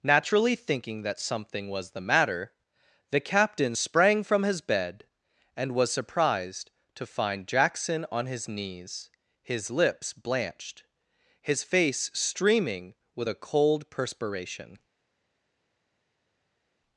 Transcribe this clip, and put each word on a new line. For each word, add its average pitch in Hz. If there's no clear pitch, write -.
Naturally 208
thinking 113
that 101
something 104
was 95
the 95
matter, 104
the 143
captain 156
sprang 202
from 202
his 196
bed, 95
and 131
was 123
surprised 113
to 127
find 101
Jackson 160
on 120
his 127
knees, 98
his 117
lips 143
blanched, -
his 143
face 170
streaming 135
with 120
a 104
cold 151
perspiration. 101